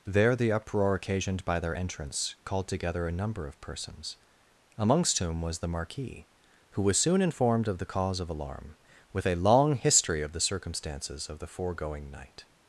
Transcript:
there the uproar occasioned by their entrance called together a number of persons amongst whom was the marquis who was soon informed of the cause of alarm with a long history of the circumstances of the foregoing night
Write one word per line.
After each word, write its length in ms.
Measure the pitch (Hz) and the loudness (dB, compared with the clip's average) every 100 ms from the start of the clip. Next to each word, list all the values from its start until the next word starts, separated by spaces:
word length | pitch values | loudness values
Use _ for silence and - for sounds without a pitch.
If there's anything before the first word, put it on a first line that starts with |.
there 300 | - 98 110 | 2 4 6
the 160 | 123 117 | 4 2
uproar 440 | 107 - 107 98 | 2 0 2 2
occasioned 500 | 95 - 95 95 92 | 2 0 -2 0 -2
by 140 | - 85 | 0 0
their 160 | 85 | 0
entrance 600 | 82 92 - 71 - - - - | -2 -4 -6 -8 -4 -6 -8 -4
called 220 | 95 92 | -4 -2
together 380 | 92 87 85 85 | -4 -2 -2 -2
a 60 | |
number 340 | 85 104 107 71 | -2 -4 -4 -8
of 140 | - | -10
persons 560 | - - - - - - _ _ _ _ _ - | -12 -10 -12 -12 -14 -14 _ _ _ _ _ -2
amongst 400 | 107 151 170 - | 2 4 2 0
whom 240 | 87 82 | 0 -2
was 160 | 82 80 | -4 -4
the 100 | 85 | -4
marquis 580 | 85 85 - 131 - - _ _ _ _ | -4 -4 -8 -10 -12 -20 _ _ _ _
who 100 | - | 0
was 160 | 98 92 | 2 4
soon 220 | 156 190 | 4 4
informed 480 | 185 - 123 113 107 | 2 4 4 4 2
of 120 | 90 | -2
the 100 | 92 | -2
cause 300 | 95 95 92 | 0 0 -2
of 100 | 85 | -4
alarm 480 | 78 71 69 76 - _ - _ | -6 -6 -10 -14 -20 _ -20 _
with 140 | 98 92 | -2 0
a 100 | 87 | 2
long 400 | 98 123 147 131 | 6 8 6 2
history 460 | 151 - - 78 | 4 4 4 -2
of 100 | 76 | -2
the 80 | 82 | -4
circumstances 880 | - 95 87 82 80 69 - 71 - | -2 -2 -6 -8 -6 -8 -10 -10 -10
of 120 | 76 | -10
the 80 | 78 | -12
foregoing 600 | - 90 85 76 76 71 | -6 -6 -4 -6 -6 -10
night 360 | 69 - - - _ | -14 -16 -20 -20 _